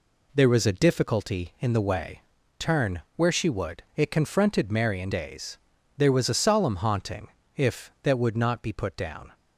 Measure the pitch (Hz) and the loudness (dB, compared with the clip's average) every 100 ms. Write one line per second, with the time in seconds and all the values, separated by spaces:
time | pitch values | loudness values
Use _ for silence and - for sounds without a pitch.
0 | _ _ _ 139 131 120 107 90 165 - | _ _ _ 4 4 6 2 4 2 2
1 | - 110 - 92 87 _ 127 113 98 92 | 0 0 -2 -6 -6 _ 0 0 2 -2
2 | - 78 _ _ _ _ - 160 107 82 | -4 -14 _ _ _ _ -2 0 0 -4
3 | - - 170 - 175 101 82 85 _ - | -10 0 0 2 -2 -2 -6 -8 _ -4
4 | 151 160 147 - 208 202 110 107 113 92 | -2 0 0 2 2 0 0 0 0 -2
5 | 95 95 71 67 - - _ _ _ - | -4 -4 -6 -12 -16 -18 _ _ _ 0
6 | 143 131 120 117 - 214 165 92 113 98 | 2 4 0 0 2 2 2 0 -2 -2
7 | - - - _ _ - 127 - - _ | -4 -12 -14 _ _ -2 -2 -2 -18 _
8 | 147 131 120 110 120 120 117 - 101 - | -2 0 0 0 0 -2 -6 -6 -8 -6
9 | 87 73 - _ _ | -10 -10 -18 _ _